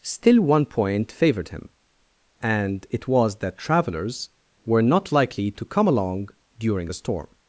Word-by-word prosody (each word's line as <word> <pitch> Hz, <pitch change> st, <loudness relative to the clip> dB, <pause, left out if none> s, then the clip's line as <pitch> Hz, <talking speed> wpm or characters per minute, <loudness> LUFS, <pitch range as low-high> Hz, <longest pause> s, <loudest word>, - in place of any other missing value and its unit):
Still 235 Hz, 0 st, +4 dB
one 150 Hz, -4 st, +4 dB
point 105 Hz, -2 st, -2 dB
favored 160 Hz, -3 st, +1 dB
him, -, -, -14 dB, 0.7 s
and 100 Hz, -3 st, -2 dB
it 120 Hz, +1 st, -6 dB
was 120 Hz, -6 st, +2 dB
that 95 Hz, -3 st, -7 dB
travelers 155 Hz, -, -2 dB, 0.4 s
were 115 Hz, 0 st, +3 dB
not 185 Hz, +12 st, +2 dB
likely 120 Hz, -8 st, +1 dB
to 105 Hz, -, -11 dB
come 205 Hz, +1 st, +1 dB
along 95 Hz, -, 0 dB, 0.3 s
during 105 Hz, -7 st, -3 dB
the -, -, -8 dB
storm. -, -, -6 dB
115 Hz, 150 wpm, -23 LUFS, 100-150 Hz, 0.7 s, Still